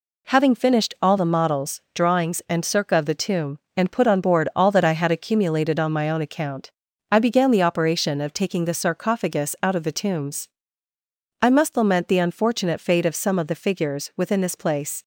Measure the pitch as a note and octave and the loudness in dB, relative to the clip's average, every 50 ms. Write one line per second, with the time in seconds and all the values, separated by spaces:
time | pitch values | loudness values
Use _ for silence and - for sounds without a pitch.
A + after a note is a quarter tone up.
0 | _ _ _ _ _ - - C4 C4+ C4+ A#3 - - B3+ B3+ A3+ G3+ - - _ | _ _ _ _ _ 0 2 4 4 4 2 4 2 2 2 2 0 -2 -4 _
1 | - F#3 G3+ G3+ F3+ E3 E3+ E3 E3 D#3 D3 C#3 C#3 D3 - - _ _ _ - | 2 2 2 2 2 0 2 2 2 0 0 -2 -4 -6 -10 -12 _ _ _ 0
2 | F3 F3 F3+ F3+ E3+ E3 F3 - - - F3 E3+ E3 - - G#3 G3+ - F#3+ E3 | 0 2 2 0 -2 -2 -6 -8 -6 -4 -4 -4 -2 -2 -2 -2 0 2 0 0
3 | D3+ D3+ D3+ - - - G3 F3 D3+ C#3 C#3+ - _ _ _ - F#3 F#3 - - | 0 0 -4 -4 -2 -2 -2 -2 -2 -4 -8 -10 _ _ _ -2 -2 -2 0 2
4 | B3 A#3 G3+ F#3+ F3 F#3 F3 E3 D#3 - - - F#3 G3+ G3+ F#3+ F3 D#3+ D#3+ D#3+ | 2 4 2 2 2 2 2 2 2 0 0 2 2 4 4 4 2 2 0 0
5 | F3 E3 E3 D#3+ - - A3 A3 G3+ E3 D#3 D#3 D#3 D#3+ D3+ D#3+ D#3+ D#3 D#3 D3+ | 0 -2 -2 -2 -2 -2 0 0 0 0 0 0 0 0 0 -2 -2 -2 -2 -2
6 | D3+ D3+ D#3+ D#3+ D#3 - - - D#3 C#3+ C3+ C3+ - - _ _ _ _ _ _ | -2 -2 -2 -4 -4 -6 -6 -8 -8 -6 -8 -10 -14 -18 _ _ _ _ _ _
7 | _ _ G#3 A3 A3+ B3 G#3+ B3+ C4 C4+ A#3+ G3 F3 E3+ - E3+ D#3+ D#3+ E3 E3+ | _ _ 2 2 2 4 2 2 4 4 4 4 2 2 0 0 0 0 0 0
8 | - E3 C#3+ C#3+ D3 D3 _ - G3 F3+ - F3+ E3+ E3+ E3 - - F3+ E3 _ | -2 -2 -2 -4 -4 -6 _ -4 -4 -4 -2 -2 -2 -2 -4 -2 -2 -2 -4 _
9 | - A3 A#3 - - E3 - D3+ C#3+ D3 - _ - F#3+ F#3+ F3 D#3 D#3+ D3+ - | -2 -2 -2 -2 -2 -4 -2 -2 -4 -4 -6 _ -4 -2 -2 -2 -4 -4 -6 -4
10 | - G3+ F#3 D#3 C#3 C#3+ C#3+ - - _ _ _ _ _ _ _ _ _ _ _ | -4 -4 -4 -4 -6 -6 -8 -10 -14 _ _ _ _ _ _ _ _ _ _ _
11 | _ _ _ _ _ _ _ _ - B3 C4 C#4 D#4+ - _ B3 A3+ G3+ F#3 F3 | _ _ _ _ _ _ _ _ 2 4 4 4 2 2 _ 0 2 2 2 0
12 | E3+ - F#3+ F3+ F3 F3 - - G#3+ A3+ A#3 - F#3+ F3 D#3 D3 - - F3 F3 | 2 0 0 2 2 -2 -2 -2 -2 -2 -2 -2 -4 -4 -4 -4 0 0 0 2
13 | E3+ E3+ D3+ - - G#3+ F#3+ F#3 D#3+ D#3 E3+ - - G3+ F#3+ - E3 D3 C#3 D3 | 2 -2 -4 -2 -2 -2 -2 -2 -2 -4 -6 -4 -2 -4 -2 -2 -4 -4 -4 -6
14 | - - _ - F3+ - G#3 G3 F#3 F3+ - _ - F3 D3+ C#3+ D3 - - - | -8 -10 _ -6 -4 -2 0 -2 -2 -4 -6 _ -4 -2 -2 -2 -4 -8 -10 -12
15 | _ | _